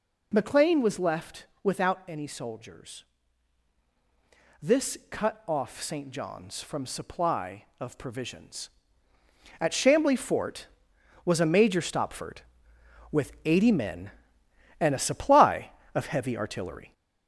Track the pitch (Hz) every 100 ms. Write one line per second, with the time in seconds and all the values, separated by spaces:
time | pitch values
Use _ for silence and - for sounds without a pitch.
0 | _ _ _ 214 208 285 311 320 226 -
1 | 180 160 - - - _ 196 180 185 190
2 | 190 156 147 - 120 110 110 - - -
3 | _ _ _ _ _ _ _ _ _ _
4 | _ _ _ _ _ _ 147 262 - -
5 | _ - 214 - - 151 123 - - 151
6 | 139 131 101 104 92 - - 151 131 -
7 | - - 170 123 92 101 _ _ 123 -
8 | 135 117 120 82 - - - _ _ _
9 | _ _ _ _ - - 165 - 262 311
10 | 302 262 - 143 92 - - _ _ _
11 | _ - - 165 160 185 226 185 - 151
12 | 104 - 82 - - _ - - - -
13 | - 151 131 - 156 170 233 185 101 85
14 | 98 - _ _ _ _ _ - 160 131
15 | - 139 - 285 165 85 - - _ 143
16 | - 147 131 110 107 - 90 69 - _
17 | _ _